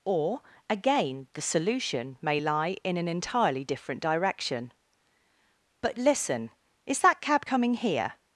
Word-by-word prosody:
Or, 195 Hz, -, 0 dB, 0.3 s
again, 210 Hz, -, +1 dB
the 150 Hz, -, -9 dB
solution 160 Hz, -, -1 dB
may 150 Hz, -2 st, +1 dB
lie 155 Hz, +4 st, 0 dB
in 185 Hz, -2 st, -1 dB
an 170 Hz, 0 st, -2 dB
entirely 175 Hz, -, 0 dB
different 135 Hz, -3 st, -6 dB
direction. 160 Hz, -7 st, -1 dB, 1.1 s
But -, -, -2 dB
listen! 245 Hz, -, +1 dB, 0.4 s
Is 275 Hz, 0 st, 0 dB
that 365 Hz, -3 st, +7 dB
cab 290 Hz, 0 st, +2 dB
coming 245 Hz, -2 st, +2 dB
here?" 235 Hz, 0 st, -1 dB
175 Hz, 130 wpm, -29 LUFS, 150-245 Hz, 1.1 s, that